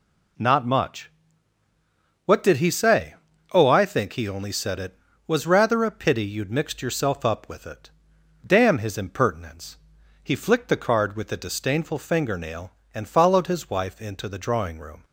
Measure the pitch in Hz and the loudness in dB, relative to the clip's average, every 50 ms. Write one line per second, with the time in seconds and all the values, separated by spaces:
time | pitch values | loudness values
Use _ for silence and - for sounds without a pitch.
0 | _ _ _ _ _ _ _ - 110 123 135 147 117 120 131 131 92 - - - | _ _ _ _ _ _ _ -2 2 2 2 2 2 0 0 0 0 -2 -8 -18
1 | - - _ _ _ _ _ _ _ _ _ _ _ _ _ _ _ _ _ _ | -20 -20 _ _ _ _ _ _ _ _ _ _ _ _ _ _ _ _ _ _
2 | _ _ _ _ _ - 202 208 - 202 165 120 160 175 - - - 226 214 101 | _ _ _ _ _ 2 2 4 6 2 4 4 2 0 0 2 2 2 2 2
3 | 87 - - _ _ _ _ _ _ _ - 185 151 127 139 180 208 185 - 131 | 0 -6 -18 _ _ _ _ _ _ _ 4 4 6 6 6 4 2 2 -2 -4
4 | 104 90 - - 113 101 95 98 98 104 101 - - 104 92 90 95 95 _ _ | -4 -4 -6 -6 -6 -6 -6 -8 -8 -8 -8 -6 -4 -4 -6 -6 -6 -10 _ _
5 | _ _ _ _ _ - 160 147 - 165 180 196 220 214 233 226 226 220 - _ | _ _ _ _ _ -2 -2 -2 2 4 4 4 6 4 2 0 0 -2 -4 _
6 | - 170 135 113 107 101 104 107 107 90 113 139 156 - - - - 123 - - | 0 2 2 2 -2 -4 -4 -6 -6 -4 -4 -4 -4 -4 -8 -8 -6 -6 -4 -2
7 | 147 139 139 - - 117 104 - - - 82 - - 85 76 _ _ - _ _ | -2 -2 -2 0 0 0 0 -2 -6 -16 -16 -14 -14 -16 -16 _ _ -20 _ _
8 | _ _ _ _ _ _ _ _ - 117 180 214 254 233 170 117 104 113 101 110 | _ _ _ _ _ _ _ _ 0 2 4 6 6 4 2 0 -2 -6 -6 -6
9 | 95 90 _ - 131 104 82 78 85 80 80 - - - - _ _ _ _ _ | -8 -8 _ 0 0 0 0 -4 -18 -18 -18 -18 -20 -20 -20 _ _ _ _ _
10 | _ _ _ _ _ - 143 - - - 226 240 - - 151 - - - 120 110 | _ _ _ _ _ -4 -4 -4 2 0 0 0 2 -4 -4 -2 0 0 2 2
11 | 104 101 101 110 101 - - 90 - 90 - - - 135 139 160 160 - 160 139 | 2 -2 -4 -8 -8 -8 -8 -8 -8 -10 -10 -4 -2 -2 -2 -2 -2 -4 -8 -8
12 | - - 175 165 151 113 98 87 82 80 82 85 90 95 _ _ _ _ _ 110 | -4 -2 -2 -2 0 -2 -4 -6 -6 -10 -10 -10 -12 -14 _ _ _ _ _ -12
13 | 104 - - 165 165 185 190 190 - - 180 160 - _ 104 95 92 95 - - | -10 0 4 4 6 6 4 2 2 0 -6 -6 -4 _ -4 -4 -4 -4 -8 -12
14 | 110 104 98 - - 104 98 98 - 123 117 117 101 87 80 80 80 76 78 82 | -12 -12 -10 -10 -10 -10 -10 -8 -4 -2 -2 -2 -2 -4 -8 -12 -14 -16 -18 -20
15 | _ _ | _ _